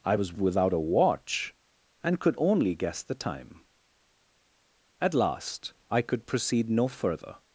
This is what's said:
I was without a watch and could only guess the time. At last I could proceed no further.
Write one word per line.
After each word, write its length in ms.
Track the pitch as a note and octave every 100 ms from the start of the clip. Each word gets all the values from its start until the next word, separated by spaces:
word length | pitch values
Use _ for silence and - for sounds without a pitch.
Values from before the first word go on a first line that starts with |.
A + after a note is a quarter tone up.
I 120 | F#2+
was 200 | G#2 F#2+
without 400 | E2 F#2+ F#2 F#2
a 60 | E2+
watch 720 | D#2+ G2 F3 D#2 - - - _ _ _ _ _
and 180 | E3 F3+
could 160 | F3 B2+
only 380 | E3+ G#3 G#2
guess 280 | D#2+ E2 -
the 120 | -
time. 480 | - - C#2 B1 - _ _ _ _ _ _ _ _ _ _ _ _ _ _
At 140 | F#3
last 580 | D3+ F#2 B1+ - - - _ _
I 120 | A#2
could 240 | A#2+ A#2+ -
proceed 420 | B2+ - A#2+ A2+
no 180 | A2+ B2+
further. 500 | B2+ G2+ D#2+ - - _